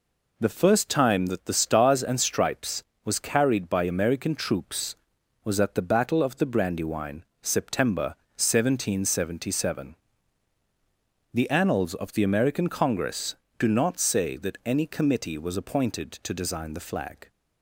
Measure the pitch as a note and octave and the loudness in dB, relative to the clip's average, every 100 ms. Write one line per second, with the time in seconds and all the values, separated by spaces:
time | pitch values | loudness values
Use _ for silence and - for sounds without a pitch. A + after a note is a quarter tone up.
0 | _ _ _ _ A2+ - F3+ G#3+ - D3 | _ _ _ _ -4 4 4 4 2 4
1 | B2 G2 F#2 F#2 - G#2 - A2+ B2+ C#3 | 4 4 2 -4 -2 -2 4 6 6 4
2 | - B2+ - - E2+ - - - _ _ | 0 -2 0 2 0 0 -8 -10 _ _
3 | - - - C#3+ C#3+ G#2+ E2+ F#2 F2 F2+ | -6 -4 0 2 4 2 2 0 2 2
4 | G#2+ C3 D#3+ D3+ - G2 - - - - | 0 0 -2 -4 0 -2 -2 -8 -8 -12
5 | _ _ _ _ A2 G2 G2+ - F2+ A2 | _ _ _ _ -4 0 2 0 0 0
6 | B2 D#3+ C3+ - D3 A#2 F#2 E2+ D#2+ D#2 | 2 0 0 -2 0 0 0 -2 -4 -6
7 | D2 D2+ - _ - - - - B2+ E2+ | -8 -12 -18 _ -4 -4 -2 0 0 0
8 | C2+ - _ - - A#2 A#2+ C3 - F#2+ | -4 -6 _ -4 2 2 2 0 -2 -2
9 | G2 - E2 E2+ G2+ - F#2 D2+ C2+ - | -2 -2 -4 -6 -6 -2 -2 -4 -12 -18
10 | _ _ _ _ _ _ _ _ _ _ | _ _ _ _ _ _ _ _ _ _
11 | _ _ _ A2+ B2+ D3+ F#3+ A2 F2 F2+ | _ _ _ -2 2 2 2 2 0 -4
12 | G2 - G2 G2+ C3 - F3 - D3 G2 | -4 0 2 2 2 0 -4 0 0 0
13 | C2+ - - - _ _ A#2 A2 E3+ - | -4 -6 -8 -10 _ _ 2 2 0 -2
14 | - A2+ E2 C2 G2 - A#2 C3+ D#3 - | 0 0 0 -4 -8 -8 -4 -2 -2 -2
15 | D3 B2 - D#2 E2 F#2+ - C#3 B2 - | 0 0 -2 -6 -4 -6 -4 -2 -2 -4
16 | D#2 - - F2+ F2 E2 D#2+ D#2 - F#2 | -10 -10 -8 -6 -4 -6 -8 -10 -8 -8
17 | C#2 - - _ _ _ | -8 -14 -20 _ _ _